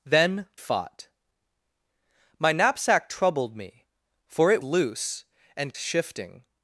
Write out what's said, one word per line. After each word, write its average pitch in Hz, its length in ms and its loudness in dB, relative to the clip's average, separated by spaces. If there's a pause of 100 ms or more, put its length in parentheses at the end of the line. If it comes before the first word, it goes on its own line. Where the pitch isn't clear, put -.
Then 175 500 2
fought. - 540 -6 (1300)
My 160 140 2
knapsack 202 560 2
troubled 139 460 -2
me, 101 300 -16 (420)
for 165 240 2
it 208 120 2
loose, 135 640 -4 (320)
and 143 200 -8
shifting. 120 680 -6 (200)